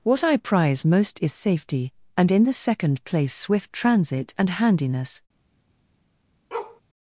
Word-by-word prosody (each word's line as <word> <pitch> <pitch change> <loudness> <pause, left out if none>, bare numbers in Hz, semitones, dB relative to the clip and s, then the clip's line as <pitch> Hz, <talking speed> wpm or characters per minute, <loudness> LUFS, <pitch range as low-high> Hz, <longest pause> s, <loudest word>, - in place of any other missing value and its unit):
What 255 +7 +1
I 315 -4 +3
prize 160 - 0
most 190 +6 +2
is 160 -4 0
safety, 145 -8 -1 0.3
and 180 0 +3
in 195 +3 +5
the 265 +3 +1
second 170 - 0
place 145 -6 0
swift 205 -1 -1
transit 170 - 0
and 190 0 0
handiness. 150 - -1
180 Hz, 125 wpm, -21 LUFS, 140-215 Hz, 0.3 s, in